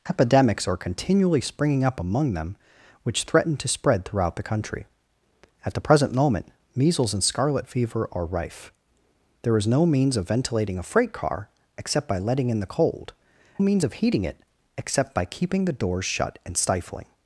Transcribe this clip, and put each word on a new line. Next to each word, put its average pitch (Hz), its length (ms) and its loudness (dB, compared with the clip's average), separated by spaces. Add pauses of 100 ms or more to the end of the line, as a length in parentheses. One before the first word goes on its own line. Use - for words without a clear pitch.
Epidemics 131 580 4
are 92 100 -2
continually 175 640 0
springing 143 420 0
up 131 160 0
among 104 340 0
them 82 220 -4 (480)
which - 200 -2
threaten - 340 0
to - 100 -8
spread 113 360 0
throughout 90 320 -2
the 101 80 -6
country. - 440 -6 (760)
At - 120 -6
the 107 60 -2
present 147 300 6
moment 127 360 2 (280)
measles 131 380 2
and 101 100 0
scarlet 135 440 0
fever 117 440 -2
are 90 140 -2
rife. 85 460 -6 (720)
There 113 140 4
is 104 100 2
no 135 180 4
means 135 320 2
of 90 100 -2
ventilating 110 520 -2
a 95 40 -8
freight - 300 0
car, - 360 -6 (280)
except - 300 -4
by 98 100 0
letting 123 320 0
in 110 120 0
the 95 40 -2
cold, - 480 -2 (480)
means 196 240 2
of 113 100 -2
heating 190 300 0
it, 73 160 -6 (360)
except - 380 -4
by 90 120 0
keeping 190 400 -4
the 175 60 0
doors 92 320 -2
shut - 420 -4
and 90 120 -6
stifling. - 480 -4 (200)